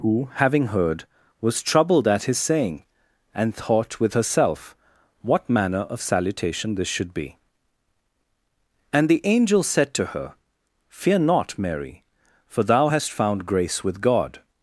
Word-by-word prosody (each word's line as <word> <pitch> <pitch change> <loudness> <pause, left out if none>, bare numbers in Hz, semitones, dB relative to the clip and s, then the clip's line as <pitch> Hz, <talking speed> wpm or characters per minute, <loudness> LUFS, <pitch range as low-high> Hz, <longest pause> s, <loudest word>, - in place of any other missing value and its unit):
Who, 110 +5 0
having 140 0 +3
heard, 85 -6 -2 0.4
was 115 0 0
troubled 155 -5 +4
at 100 -1 +2
his 130 -1 0
saying 135 - -1 0.5
and 110 0 -2
thought 110 +1 -1
with 110 -2 +1
herself 115 -1 0 0.5
what - - 0
manner 95 -1 +1
of 120 +4 -8
salutation 95 +3 -2
this 90 -2 -3
should 90 -3 -3
be. - - -8 1.5
And 145 +2 +4
the 165 0 +4
Angel 205 -2 +4
said 145 -4 +1
to - - 0
her: - - -9 0.6
Fear 190 +2 +1
not, 170 +2 +1
Mary, 75 -9 -7 0.4
for - - -1
thou 150 0 +4
hast 150 0 0
found 105 -3 -2
grace 90 -3 -1
with 95 0 -5
God. 125 0 +1
110 Hz, 145 wpm, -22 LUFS, 95-150 Hz, 1.5 s, troubled